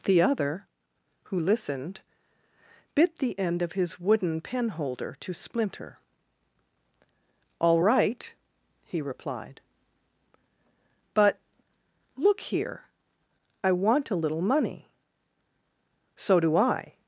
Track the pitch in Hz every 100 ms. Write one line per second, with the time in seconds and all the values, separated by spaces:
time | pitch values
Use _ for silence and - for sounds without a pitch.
0 | - 185 196 277 143 180 _ _ _ _
1 | _ _ - 185 165 226 - 135 147 196
2 | _ _ _ _ _ _ _ - _ -
3 | 339 - 247 - 180 175 175 196 180 -
4 | 175 214 175 160 - 254 233 160 139 127
5 | 101 - - 175 - 117 104 - 78 -
6 | _ _ _ _ _ _ _ _ _ _
7 | _ _ _ _ _ _ 170 165 180 254
8 | 180 240 - - _ _ _ _ _ 170
9 | 139 127 151 120 101 139 _ _ _ _
10 | _ _ _ _ _ _ _ _ _ _
11 | _ - 208 - _ _ _ _ _ _
12 | _ - 349 403 - 175 113 - - _
13 | _ _ _ _ _ _ 190 180 202 269
14 | 277 180 156 160 190 294 196 - _ _
15 | _ _ _ _ _ _ _ _ _ _
16 | _ - - 180 160 160 247 156 - _